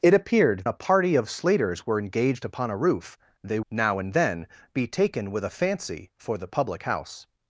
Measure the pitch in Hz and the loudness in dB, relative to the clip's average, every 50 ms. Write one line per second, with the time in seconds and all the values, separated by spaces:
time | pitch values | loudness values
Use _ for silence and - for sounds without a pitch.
0 | - 175 190 196 196 - 233 220 180 123 101 92 95 117 - _ - - 185 190 | 8 8 6 6 4 2 2 4 4 4 2 0 -2 -4 -6 _ 0 2 2 4
1 | 180 185 165 127 110 - - - - 175 202 185 117 92 87 87 - - 110 107 | 4 4 2 2 2 0 -8 -2 0 2 2 2 2 0 -2 -4 -2 -2 -2 -2
2 | 101 98 - 113 120 135 131 - - 107 - - 127 113 104 98 143 180 135 90 | -2 -2 0 2 2 2 0 -2 -6 -10 -6 -4 -4 -4 -2 0 0 0 0 0
3 | - - - _ _ _ _ _ - 98 110 107 110 _ 110 110 110 107 98 98 | -4 -12 -20 _ _ _ _ _ -6 -4 -4 -4 -4 _ -2 0 2 2 2 0
4 | 98 95 101 165 170 117 87 85 80 _ - - - _ _ 135 120 110 - - | -2 0 0 2 2 2 -2 -6 -8 _ -16 -20 -20 _ _ -4 -4 -2 0 0
5 | 196 202 - 127 101 98 98 107 95 - - - 180 190 196 - - - 87 - | 0 0 0 -4 -6 -2 -4 -4 -4 -4 -2 -2 -2 -2 -2 -4 -6 -10 -10 -12
6 | - _ _ _ - - 113 92 92 90 - 147 135 110 87 82 - 131 110 80 | -12 _ _ _ -6 -6 -6 -6 -6 -4 -2 -2 -2 -2 -4 -6 -4 -4 -4 -4
7 | 71 - - - - _ _ _ _ | -6 -10 -18 -20 -20 _ _ _ _